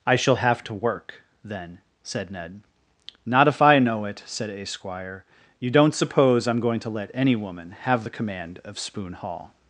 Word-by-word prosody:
"I 125 - +5
shall 125 +1 +3
have 120 0 +1
to 115 - -9
work, 100 - -5 0.2
then," 90 -4 -12 0.2
said 95 -1 -7
Ned. 90 +2 -13 0.6
"Not 130 +5 +5
if 150 0 +1
I 145 -1 +9
know 115 -4 0
it," 100 -1 -10
said 110 -3 -7
a 100 -1 -10
Squire. 95 -1 -10 0.3
"You 125 - -5
don't 150 +3 +6
suppose 135 -7 +3
I'm 120 0 0
going 115 -1 -1
to - - -8
let 110 -3 -8
any 130 0 +2
woman 90 -4 -10
have 125 -3 0
the 115 - -9
command 90 -7 -8
of 105 -1 -14
Spoon 95 -4 -8
Hall?" - - -12
110 Hz, 190 wpm, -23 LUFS, 95-125 Hz, 0.6 s, I